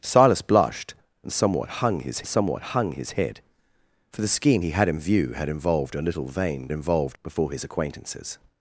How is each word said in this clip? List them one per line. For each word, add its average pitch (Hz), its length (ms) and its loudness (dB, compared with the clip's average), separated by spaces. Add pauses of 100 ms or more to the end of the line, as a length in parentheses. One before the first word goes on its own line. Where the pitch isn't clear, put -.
Silas 127 400 6
blushed 92 520 2 (300)
and - 80 -10
somewhat 92 380 0
hung 107 300 -2
his 64 260 -8
somewhat 98 360 -2
hung 113 300 -2
his 64 220 -10
head; 73 280 -4 (720)
for 110 100 -6
the 107 60 0
scheme 120 340 4
he 85 120 -2
had 95 160 4
in 80 120 -2
view 78 340 2
had 73 160 -4
involved 76 460 0
a 73 60 -2
little 78 260 -2
vain 69 440 -4
involved 78 520 0
before 78 280 -2
his 67 120 -8
acquaintances. - 760 -8 (240)